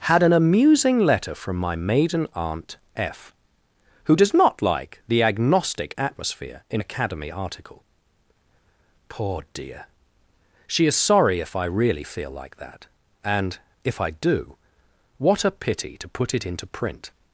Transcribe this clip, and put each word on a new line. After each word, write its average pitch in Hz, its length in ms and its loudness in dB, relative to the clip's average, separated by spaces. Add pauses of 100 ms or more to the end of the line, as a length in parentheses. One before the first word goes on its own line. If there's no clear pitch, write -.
Had 175 180 4
an 170 100 6
amusing 247 640 6
letter 120 360 2
from 92 220 -6
my 87 180 -2
maiden 135 580 0
aunt 82 440 -6 (180)
F, - 360 -8 (720)
who 156 100 6
does 101 180 4
not 339 280 4
like 78 460 -2
"the 117 140 2
agnostic 113 760 0
atmosphere" 87 760 -8
in 107 100 -2
Academy 87 540 -6
article. - 520 -12 (1200)
Poor 95 360 -6 (100)
dear! - 340 -12 (800)
She - 180 2
is 147 100 2
sorry 127 440 4
if - 160 -8
I 92 100 0
really 90 380 0
feel 73 260 -10
like 67 280 -16
that, - 300 -18 (360)
and, 101 340 -2 (260)
if 123 180 -4
I 82 80 -2
do, 78 480 -2 (600)
what 190 280 2
a 190 60 2
pity - 460 -6
to - 100 -14
put - 260 -4
it 120 120 -4
into 90 200 -8
print. - 440 -8 (240)